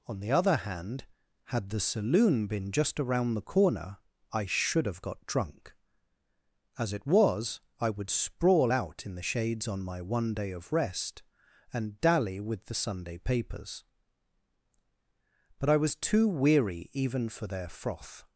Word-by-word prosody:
On 110 -5 -7
the 105 +5 -5
other 175 +2 +5
hand, 105 +4 -7 0.4
had 110 -5 -3
the 110 +1 -3
saloon 120 - +3
been 100 -2 -4
just 150 +8 +1
around 125 -3 +1
the 110 - -2
corner, 135 - +1 0.3
I 110 -2 -1
should 160 - +2
have 90 -2 -5
got - - -9
drunk. - - -4 1.0
As 110 -3 -3
it 105 +6 -7
was, 145 - +4 0.2
I 115 -1 +2
would 100 -1 -6
sprawl 170 -9 +4
out 130 0 -2
in 95 -3 -8
the 90 - -10
shades 115 +1 -1
on 95 -3 -4
my 90 -1 -7
one 115 +4 -1
day 105 -2 -4
of 90 - -11
rest 155 - -1 0.5
and 110 -3 -5
dally 120 - +3
with 110 -1 -6
the 115 - -9
Sunday 90 -6 -3
papers. 120 +5 -4 1.7
But 140 - -1
I 150 - +8
was 150 -1 +1
too 215 +8 +3
weary 135 - +3
even 130 -4 -1
for 110 -1 -8
their 95 -2 -6
froth. - - -9
115 Hz, 155 wpm, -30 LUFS, 100-140 Hz, 1.7 s, I